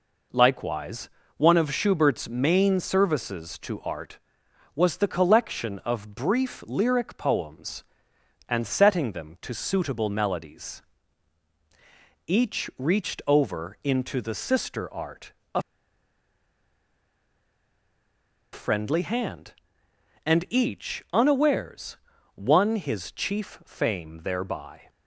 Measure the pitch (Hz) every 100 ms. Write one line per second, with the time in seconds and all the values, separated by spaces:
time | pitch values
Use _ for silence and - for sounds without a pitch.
0 | _ _ _ 123 127 135 87 76 73 113
1 | - _ _ _ 156 170 151 139 208 170
2 | 147 120 - 123 143 180 196 190 - 190
3 | 196 151 - 92 82 - - 107 85 76
4 | 82 - _ _ _ _ _ - 175 -
5 | 202 - 180 220 - - 110 98 - 117
6 | 104 104 139 247 262 - - 135 240 247
7 | 240 - 143 107 78 78 - - _ _
8 | _ _ _ _ - 117 117 - 202 185
9 | 127 87 78 82 - 120 - 196 165 117
10 | 107 104 107 87 78 76 - - _ _
11 | _ _ _ _ _ _ _ _ _ -
12 | _ _ - 196 247 - - - 135 208
13 | - - - 147 117 85 87 - 139 131
14 | 127 131 110 107 - 254 - - 90 92
15 | 76 - - _ _ - - _ _ _
16 | _ _ _ _ _ _ _ _ _ _
17 | _ _ _ _ _ _ _ _ _ _
18 | _ _ _ _ _ - - 107 107 165
19 | 156 240 196 80 - _ _ _ _ _
20 | _ _ - 165 - 247 190 98 - -
21 | _ 196 269 262 302 226 82 - - -
22 | _ _ _ - 101 160 208 226 147 104
23 | - - - 202 202 - - - 135 95
24 | 80 80 92 92 92 78 71 73 - _